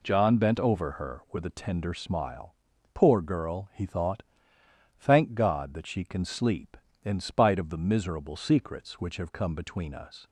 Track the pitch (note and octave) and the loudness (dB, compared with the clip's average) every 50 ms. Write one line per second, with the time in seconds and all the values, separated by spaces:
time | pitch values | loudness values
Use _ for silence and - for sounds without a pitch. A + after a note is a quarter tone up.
0 | - - G2+ G2 G#2 A2 A#2+ A2 A2 G#2+ A#2 - - A#2+ G#2+ E2+ E2+ C#2+ C#2+ - | 0 2 2 4 6 6 6 4 4 2 2 2 2 0 2 0 -2 -6 -6 -6
1 | C#2+ C2 B1 - - _ - F2 E2 F2 _ - - A2+ F2+ F2 E2 E2+ E2 - | -8 -10 -10 -12 -14 _ -10 -8 -8 -8 _ -8 -6 -4 -4 -2 -2 -4 -6 -8
2 | - - F#2 D#2+ C#2+ B1+ B1 A1 G#1 - _ _ _ _ _ _ _ _ _ - | -6 -4 -4 -4 -4 -6 -8 -12 -16 -18 _ _ _ _ _ _ _ _ _ 6
3 | G3+ D#3+ A#2+ G2+ D#2+ D#2 F#2+ E2 D#2+ E2 E2+ F#2 G2+ - _ - G2+ F2+ - F#2 | 6 6 6 6 2 -2 -4 -4 -2 -4 -4 -6 -8 -12 _ -6 -6 -4 -2 -2
4 | E2+ F2+ G2 - - _ _ _ _ _ _ _ _ _ _ _ _ _ _ _ | -2 -2 -2 -4 -12 _ _ _ _ _ _ _ _ _ _ _ _ _ _ _
5 | - - C#3 D3+ D#3+ D#3 A#2 A2 A2+ G2 D#2 C#2+ C#2+ D2 C#2 E2 D2+ - - G2 | 4 6 6 6 6 2 0 0 2 2 0 -2 -6 -8 -10 -12 -12 -8 -6 -6
6 | F2 _ - F#2 F2+ - - - A#2+ A#2+ G2 - - _ - - _ _ _ _ | -6 _ -4 -4 -4 -4 -4 -2 0 0 0 -2 -6 _ -20 -20 _ _ _ _
7 | _ G#2 G2+ F#2 - - - - A2+ G#2+ G2 F#2 F2 D#2 E2+ E2 E2 F#2+ G#2+ A2+ | _ -6 -4 -4 -6 -2 4 6 6 6 6 2 -2 -4 -4 -2 0 2 2 2
8 | F#2 F#2 D#2+ D#2 C#2+ D2 D2+ - - - D#3 C#3 - - - B1+ _ - - - | 0 -2 -6 -6 -8 -10 -12 -10 2 2 2 2 2 -2 -14 -12 _ -16 -10 -8
9 | A2 A2 - - F2 E2 - - G2 F2 D#2+ - - - - F#2+ E2+ D2 C#2 - | -8 -6 -6 -6 -8 -8 -4 -4 -2 -2 -2 -6 -8 -8 -6 -6 -6 -6 -10 -12
10 | - - - - - _ | -14 -16 -18 -20 -20 _